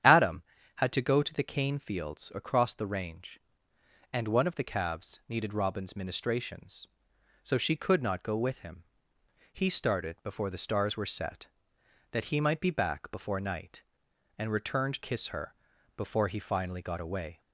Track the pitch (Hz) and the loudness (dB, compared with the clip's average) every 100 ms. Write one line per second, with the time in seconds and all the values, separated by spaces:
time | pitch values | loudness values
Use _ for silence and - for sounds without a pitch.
0 | 131 160 101 80 _ _ _ - 127 - | 12 10 8 0 _ _ _ -2 2 2
1 | 123 139 143 - 139 - 139 143 - 95 | 4 2 2 -2 -2 -2 -2 -4 -4 -6
2 | 78 76 - - - 123 120 - 104 101 | -4 -8 -10 -10 0 2 2 0 -4 -2
3 | 90 82 - - _ _ _ _ _ _ | -4 -10 -18 -20 _ _ _ _ _ _
4 | _ 123 110 117 170 - - - 87 82 | _ -2 4 4 4 -2 -2 -2 -2 -4
5 | - - - 113 104 104 95 98 95 101 | -8 -14 -6 -4 -2 0 0 -2 -8 -6
6 | 92 87 120 120 - - - - - _ | -6 -4 -2 -2 -4 -12 -14 -18 -18 _
7 | _ _ _ _ - 131 - 160 - 185 | _ _ _ _ -2 0 2 0 4 4
8 | 117 90 - 110 127 - 82 87 - _ | 4 -2 -2 0 0 -4 -14 -16 -20 _
9 | _ _ _ _ _ - 190 - 120 98 | _ _ _ _ _ -2 0 2 2 2
10 | 82 85 104 - 98 90 - 104 104 110 | -2 -8 -10 -4 -4 -4 0 2 2 0
11 | 98 - 82 - - _ _ _ _ _ | -2 -2 -4 -6 -20 _ _ _ _ _
12 | _ 117 - 147 147 156 180 156 90 76 | _ -6 0 2 2 2 0 2 -2 -2
13 | - 104 - 98 98 85 - - _ _ | -8 -8 -4 -2 -2 -6 -8 -20 _ _
14 | _ _ _ - 110 107 - 135 135 139 | _ _ _ -6 -2 0 0 -2 -2 -4
15 | - 120 - 80 73 _ _ _ _ - | -4 -2 -2 -4 -8 _ _ _ _ -10
16 | 104 110 101 101 - 95 90 90 90 85 | -2 0 0 -2 -2 -2 -2 -6 -6 -6
17 | 85 95 80 82 _ | -4 -4 -6 -12 _